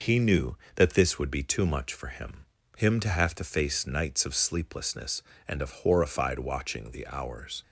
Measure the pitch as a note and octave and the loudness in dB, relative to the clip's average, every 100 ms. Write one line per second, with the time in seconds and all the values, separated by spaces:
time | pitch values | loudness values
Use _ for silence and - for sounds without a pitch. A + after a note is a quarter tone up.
0 | - A#2+ A2+ F2 B1+ - - - F#2 - | 4 4 6 4 2 -8 -14 2 4 6
1 | F2+ - C#2+ C#2+ C#2+ - F#2 C#2 C2 - | 4 2 -2 -4 -2 0 2 0 -4 -10
2 | - - - - - _ _ - A2 A2+ | -12 -10 -12 -14 -20 _ _ 0 2 4
3 | G#2+ E2 E2+ - - - D2 - - C#2+ | 2 2 0 0 -4 -2 0 -2 -2 -2
4 | D#2+ - C#2 C2 - E2+ D#2+ - - - | -2 -2 -2 -2 0 0 -2 -6 -8 -8
5 | C2 - _ - - D2 D2+ - - F2+ | -8 -8 _ -16 -8 -6 -6 0 4 4
6 | D#2+ - C2 C2 C2 C2 - A1+ A1 - | 4 0 -2 -2 -4 -4 -6 -8 -10 -12
7 | - C2+ B1+ G#1+ - - _ | -10 -8 -8 -10 -12 -14 _